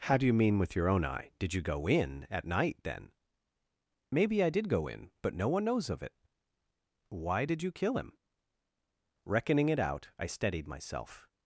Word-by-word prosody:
"How 135 - +6
do 135 - +1
you 125 - +6
mean 110 -2 +5
with 95 -3 0
your 90 -1 +3
own 95 -4 +4
eye? 65 -1 -6
Did 95 -4 -3
you 95 - 0
go 75 -2 -3
in 70 0 +2
at - - -3
night - - 0
then?" - - -8 1.0
"Maybe 200 +7 +4
I 170 - +5
did 205 +6 0
go 80 - +1
in, - - -11
but - - -1
no 95 +7 -1
one 190 +6 +2
knows 230 -1 0
of - - -4
it." - - -10 0.9
"Why 90 +10 -1
did 165 +1 -1
you 185 +1 -2
kill 200 +7 -1
him?" - - -8 1.1
"Reckoning 150 -1 +3
it 155 - +2
out, 70 +1 -2
I - - -4
steadied 80 -3 -3
myself. 70 -2 -10
115 Hz, 195 wpm, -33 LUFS, -, 1.1 s, How